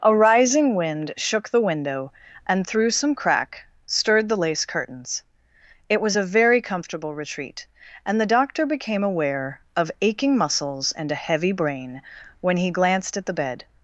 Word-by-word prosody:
A 220 0 +7
rising 250 +6 +6
wind 155 -4 -3
shook 220 -1 -1
the 235 - +3
window 140 -8 -3 0.4
and 185 0 +1
through 220 +4 +1
some 285 +6 +2
crack 290 - -1 0.2
stirred 220 0 +3
the 220 - +2
lace 160 -5 0
curtains; 130 -6 -6 0.7
it 210 0 +3
was 215 -1 +1
a 205 - +2
very 230 +5 +5
comfortable 170 -6 -7
retreat, 150 - -9 0.4
and 200 +2 0
the 220 - +2
doctor 265 +7 +2
became 265 -10 -2
aware 140 -8 -2 0.2
of 170 0 0
aching 250 +6 +2
muscles 140 - 0
and 150 -2 -6
a - - -2
heavy 165 +5 -1
brain 135 -7 -5 0.4
when 180 0 +1
he 180 +1 0
glanced 185 +2 0
at 190 - -8
the 190 - -4
bed. 135 -7 -5
185 Hz, 165 wpm, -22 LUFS, 155-220 Hz, 0.7 s, A